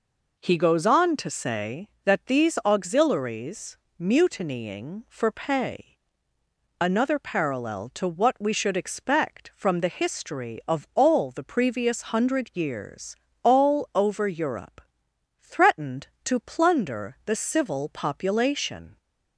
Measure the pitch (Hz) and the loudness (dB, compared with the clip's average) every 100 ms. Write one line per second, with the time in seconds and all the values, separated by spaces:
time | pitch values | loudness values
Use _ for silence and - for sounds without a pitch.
0 | _ _ _ _ - 170 165 165 185 294 | _ _ _ _ -2 2 4 4 4 4
1 | 359 302 156 - 127 110 104 135 208 _ | 4 0 -4 -6 -4 -4 -4 -8 -12 _
2 | - 196 - 269 320 - 208 208 175 240 | 0 0 2 2 2 2 0 0 2 2
3 | 311 175 123 113 127 208 - - _ _ | 2 2 -2 -6 -10 -12 -16 -20 _ _
4 | 175 262 359 - 165 127 110 98 127 202 | 0 2 2 0 -6 -6 -6 -8 -10 -14
5 | - - 220 - - 269 180 - - _ | -16 -4 -4 -2 -4 -2 -2 -8 -18 _
6 | _ _ _ _ _ _ _ _ 180 190 | _ _ _ _ _ _ _ _ 0 2
7 | 277 294 - 208 151 131 117 101 113 - | 0 -2 -2 0 0 -2 -4 -6 -8 -4
8 | 185 165 233 - 208 214 208 180 - - | -6 2 0 2 -4 -2 -2 -2 -6 -10
9 | - 254 - - - _ 202 175 175 - | 0 0 0 -6 -20 _ 0 0 -2 -2
10 | 247 - - 139 120 113 - 160 - - | -4 -4 -8 -8 -8 -8 -2 -4 0 4
11 | 294 311 135 123 139 - 254 240 240 240 | 4 4 0 -8 -4 0 0 2 -2 -2
12 | - 226 247 269 240 180 151 113 98 - | -2 0 2 0 -4 -4 -4 -4 -10 -14
13 | - - _ _ 240 262 285 294 - 185 | -18 -18 _ _ 4 6 6 2 0 0
14 | 208 202 202 160 151 110 - - _ _ | 0 0 -4 -2 -4 -4 -10 -20 _ _
15 | _ _ _ _ _ - 392 - 147 127 | _ _ _ _ _ 4 4 4 -6 -8
16 | - _ - 247 - - 330 330 165 107 | -12 _ -4 -4 -4 2 4 4 0 -4
17 | 101 - - 220 - - 247 135 147 - | -8 -10 -6 -4 0 -2 0 -4 -4 -4
18 | 156 143 185 214 254 285 - 90 82 _ | -4 -2 -2 2 0 0 -6 -8 -16 _
19 | _ _ _ | _ _ _